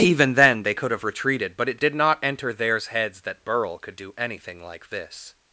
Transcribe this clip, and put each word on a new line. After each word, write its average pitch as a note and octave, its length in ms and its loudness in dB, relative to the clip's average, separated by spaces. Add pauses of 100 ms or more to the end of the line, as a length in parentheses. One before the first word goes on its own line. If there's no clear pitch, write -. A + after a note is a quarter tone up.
Even D3 320 4
then B2 300 6
they G#2 100 0
could A#2+ 200 -4
have G#2+ 120 -4
retreated, A2 540 -2
but A#2+ 100 0
it A#2+ 120 -6
did D3 140 2
not D#3 300 2
enter C3+ 300 -4
theirs A2+ 340 -2
heads A2 340 -4
that - 220 -10
Burl A2 340 -2
could F#2+ 200 -14
do G2 200 -14
anything F#2 460 -10
like E2+ 260 -16
this. - 460 -12 (180)